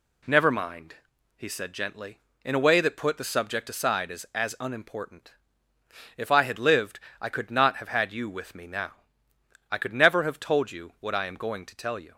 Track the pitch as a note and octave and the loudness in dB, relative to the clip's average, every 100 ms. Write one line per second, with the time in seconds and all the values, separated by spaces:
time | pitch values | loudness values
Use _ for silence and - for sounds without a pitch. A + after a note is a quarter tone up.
0 | _ _ - D3 D#3 A#2 F2 E2+ D#2+ - | _ _ 2 4 4 0 -4 -10 -18 -20
1 | _ _ _ _ G#2+ - F#2 F#2+ G2+ G#2 | _ _ _ _ -12 -8 -8 -6 -8 -8
2 | G2+ - _ _ - C3+ D3 E3+ D#3+ - | -14 -14 _ _ -2 4 6 6 4 0
3 | D3 - B2+ B2+ G#2+ A2+ - - C3 G2+ | -2 -2 -2 -2 0 -4 -6 -4 0 0
4 | F2+ F2 - A2 A2+ - B2+ A#2 G#2 A2 | -2 -10 -8 -4 -4 -4 -8 -8 -10 -12
5 | G2 E2+ - _ _ _ _ _ _ - | -12 -14 -20 _ _ _ _ _ _ -20
6 | - - A2+ C#3+ C3 A#2 C3 D3 G#2 - | -20 -12 4 4 4 2 4 4 2 -12
7 | - - A#2 - A2+ A#2+ C3+ - G#2+ B2 | -20 -10 -6 -6 -2 2 2 2 -4 -2
8 | G#2 G#2+ A#2 F#2 - F2 F2 F#2 F2+ - | -2 -4 -6 -8 -10 -16 -8 -8 -8 -12
9 | _ _ _ _ _ _ _ G#2 A#2 A#2 | _ _ _ _ _ _ _ -4 -4 6
10 | D#3+ F3 D#3 - - D3 A#2+ E2+ E2+ _ | 6 6 -2 -6 0 0 0 -8 -14 _
11 | G#2+ G2+ F#2 F#2+ A2 G#2 F2 - A#2+ A2+ | -4 -4 -4 -6 -8 -8 -12 -10 -8 -8
12 | D#2+ | -10